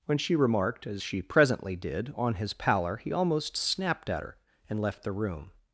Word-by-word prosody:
When 150 - +2
she 150 +4 +1
remarked, 115 - +2
as 100 -2 -6
she 95 0 -3
presently 125 - +4
did, 105 +9 -6
on 120 -2 0
his 105 -1 -4
pallor, 85 -4 +1
he - - -7
almost 160 -4 0
snapped 185 - 0
at 85 -5 -2
her, - - -12 0.3
and 105 0 -3
left 100 -3 -3
the 100 - -4
room. 95 -7 -5
105 Hz, 200 wpm, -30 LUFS, 95-150 Hz, 0.3 s, presently